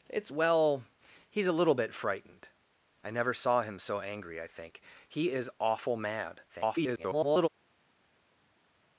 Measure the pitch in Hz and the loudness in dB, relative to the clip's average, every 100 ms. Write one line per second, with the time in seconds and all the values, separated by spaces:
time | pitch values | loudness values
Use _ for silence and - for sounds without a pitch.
0 | - 202 208 143 165 165 156 135 117 _ | -4 -6 -4 0 2 6 4 2 -6 _
1 | - - _ 208 185 165 165 127 110 - | -20 -20 _ 0 0 4 4 4 0 -2
2 | 110 98 - 90 - _ _ _ _ _ | -4 -4 -8 -20 -20 _ _ _ _ _
3 | 101 117 120 120 127 123 107 95 - 101 | -6 -2 -2 0 2 2 0 -6 -4 -4
4 | 98 104 87 82 82 - 82 - - - | -4 -10 -10 -12 -12 -14 -16 -18 -20 -20
5 | - 143 160 131 123 _ 110 110 135 113 | -10 -2 -2 -2 -6 _ -2 0 -2 -2
6 | 107 110 85 - - - 110 165 143 123 | -2 -4 -6 -10 -18 -4 -2 0 -2 -2
7 | 98 151 143 180 165 _ _ _ _ _ | -2 0 2 4 2 _ _ _ _ _
8 | _ _ _ _ _ _ _ _ _ | _ _ _ _ _ _ _ _ _